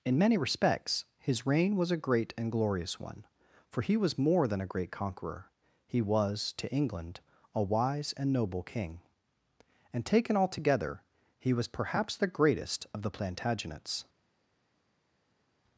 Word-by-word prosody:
In 125 +1 +3
many 215 +7 +6
respects - - +2
his 130 -4 -1
reign 165 +9 +4
was 175 -2 +1
a 165 -3 -1
great 120 -4 +2
and 115 0 -3
glorious 100 -6 0
one, - - -12 0.4
for - - -2
he 200 - +3
was 185 -10 +1
more 155 +2 +5
than 100 -3 -2
a 95 - -3
great 90 -2 -4
conqueror, 100 -1 -7 0.3
he 125 - 0
was, 105 -1 +1
to - - -6
England, 105 - -2 0.3
a 110 - +1
wise 125 +8 0
and 140 0 0
noble 100 -8 0
king; 90 -5 -7 0.9
and 120 -2 -4
taken 220 -1 +4
altogether 160 -8 +1 0.4
he 130 - +1
was 120 -2 +1
perhaps 210 +4 -2
the 200 -3 +1
greatest 155 -5 +2
of 105 0 -7
the 110 - -2
Plantagenets. 100 +3 -4
125 Hz, 150 wpm, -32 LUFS, 105-155 Hz, 0.9 s, many